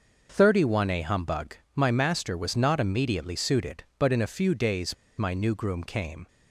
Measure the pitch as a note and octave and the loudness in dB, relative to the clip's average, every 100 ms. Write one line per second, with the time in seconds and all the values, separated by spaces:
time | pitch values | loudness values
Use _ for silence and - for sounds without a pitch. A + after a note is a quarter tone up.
0 | _ _ _ - G3+ G#3 C#3 G#2+ G2+ F2+ | _ _ _ 6 6 6 4 2 2 0
1 | D#2+ G2+ E2+ D#2 D#2 - _ - C3+ A#2+ | -2 -2 -2 -6 -6 -16 _ 0 2 2
2 | C#3+ E3+ - F2 F2+ A#2 C3 D#3+ G2+ G2 | 0 -2 -4 -4 -2 0 2 2 0 0
3 | C3 F#2 E2+ F2 - C3+ D#2 - - _ | 0 -2 -4 -6 0 0 0 -12 -20 _
4 | C#3 B2 G#2 - F#3+ C3+ A#2 F#2+ F2 - | 2 2 0 0 0 0 0 -2 -4 -10
5 | _ - G2 F#2 A2 G#2 G#2+ F2 E2+ A#2 | _ -4 -2 0 0 0 -2 -4 -6 -6
6 | E2 D#2 F#2 _ _ | -8 -12 -18 _ _